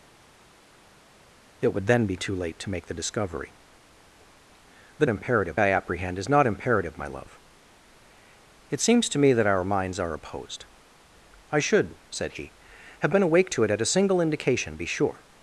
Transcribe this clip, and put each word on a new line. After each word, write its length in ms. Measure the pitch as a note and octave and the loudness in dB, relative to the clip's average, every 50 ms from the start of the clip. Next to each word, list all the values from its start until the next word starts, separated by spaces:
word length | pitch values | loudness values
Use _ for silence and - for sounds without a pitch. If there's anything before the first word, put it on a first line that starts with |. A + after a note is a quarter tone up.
| _ - - - - - _ _ - - - - - _ - - - - - - - - - - - - - - - - _ - | _ -20 -20 -20 -20 -20 _ _ -20 -20 -20 -20 -20 _ -20 -20 -20 -20 -20 -20 -20 -20 -20 -20 -20 -20 -20 -20 -20 -20 _ 0
"It 140 | - A#2+ F#2 | 0 0 0
would 120 | G#2 F#2+ | 0 2
then 200 | G#2 A#2+ A#2+ A2+ | 2 4 4 4
be 100 | G2 F#2 | 0 -2
too 180 | - - - G2 | -4 -4 -6 -4
late 240 | F2+ F2 E2+ D#2+ - | -4 -4 -6 -8 -8
to 100 | - G#2 | -8 -8
make 160 | F#2+ E2+ - | -8 -8 -8
the 100 | - - | -10 -10
discovery." 560 | E2 E2 - - A#2 G#2 F2+ E2 C#2 C#2+ - - - - - - - _ _ - - - - _ _ - - - - _ _ - _ _ - - - - - - | -8 -8 -6 -4 -4 -4 -4 -6 -10 -10 -12 -16 -20 -20 -20 -20 -20 _ _ -20 -20 -20 -20 _ _ -20 -20 -20 -20 _ _ -20 _ _ -20 -20 -20 -20 -20 -2
"The 80 | - D3+ C3 | 0 0 0
imperative, 500 | G#2+ F2 - - B2 A2 F#2+ E2+ D#2+ - | 0 -2 -2 0 0 0 0 0 0 2
I 100 | G#2 G2 | 2 4
apprehend, 480 | F#2+ F#2+ - - F2+ E2+ F2+ F2+ F2+ | 2 2 0 -2 -6 -4 -4 -6 -6
is 100 | F#2+ F#2+ | -6 -2
not 200 | - C#3+ D3 C#3+ | 0 2 4 4
imperative, 500 | A#2+ G2 - - B2+ A#2+ G2+ F2 D#2+ C#2 | 2 0 -2 0 0 0 0 0 -4 -8
my 80 | - D2 | -10 -10
love." 340 | C#2+ C2+ C2 - - - - - - - - _ _ - _ _ - - - - - - - - - - - - - - - - - | -10 -10 -12 -14 -16 -20 -20 -20 -20 -20 -20 _ _ -20 _ _ -20 -20 -20 -20 -20 -20 -20 -20 -20 -20 -20 -20 -20 -20 -20 -10 -8
"It 80 | D3+ C#3+ | -4 -2
seems 280 | - - A#3 A#3+ A3 - | 2 4 4 4 4 2
to 100 | - D3 | 2 4
me 120 | C#3+ C3+ B2+ | 6 6 6
that 120 | A#2 G#2+ | 6 4
our 180 | G#2 G2 F#2 F2+ | 2 2 2 0
minds 360 | F#2+ G2+ G2 F#2 F#2 F#2 G2+ | 0 0 -2 -2 -2 -4 -4
are 140 | F2+ E2+ D#2 | -4 -4 -6
opposed." 520 | D2+ - - - C#2+ - - - - - - - - - - _ - - _ - - - - - - - - | -8 -10 -12 -12 -12 -12 -12 -16 -16 -16 -20 -20 -20 -20 -20 _ -20 -20 _ -20 -20 -20 -20 -20 -20 -10 -4
"I 80 | - D3+ | -2 -2
should," 400 | C#3+ - A3 G3 - D#2+ - - - _ | 0 2 2 2 2 0 -8 -20 -20 _
said 240 | - - - D2+ | -10 -8 -8 -8
he, 220 | - - C#2+ - - - - - - - - - - - | -8 -12 -14 -14 -16 -20 -20 -20 -20 -20 -20 -20 -8 -4
"have 100 | - D#3 | -2 0
been 120 | D3 G3 G3+ | 2 2 2
awake 260 | E3 D#3+ F3+ F#3 - | 4 4 4 2 2
to 160 | - - A2 | 0 0 2
it 60 | G#2 | 2
at 100 | G#2 G2+ | 2 0
a 140 | A2+ - - | 0 0 2
single 260 | F3+ G3 G3 F#3+ F3+ | 2 2 2 2 2
indication, 560 | E3+ D#3+ D3+ C#3+ - C#3+ B2+ A#2 - - D#2 | 2 0 -2 -2 0 0 0 0 -2 -8 -10
be 80 | D#2 E2+ | -10 -8
sure." 400 | D#2+ - - D#3 - - - - - _ - | -8 -2 -2 -2 -2 -2 -10 -20 -20 _ -20